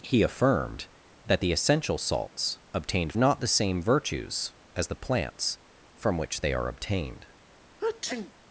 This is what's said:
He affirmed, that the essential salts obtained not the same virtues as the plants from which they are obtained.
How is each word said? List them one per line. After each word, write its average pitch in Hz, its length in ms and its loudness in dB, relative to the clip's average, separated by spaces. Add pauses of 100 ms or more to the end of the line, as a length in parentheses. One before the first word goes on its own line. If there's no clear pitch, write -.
He 117 200 4
affirmed, 78 640 0 (380)
that 98 160 2
the 90 100 2
essential 98 460 2
salts - 600 -4 (140)
obtained 85 440 0
not 131 220 4
the 113 80 -2
same 92 340 2
virtues 87 720 0 (220)
as 87 120 -2
the - 80 -6
plants - 640 -2 (360)
from 95 240 0
which - 220 -4
they 69 140 0
are 62 140 0
obtained. 67 600 -4 (1200)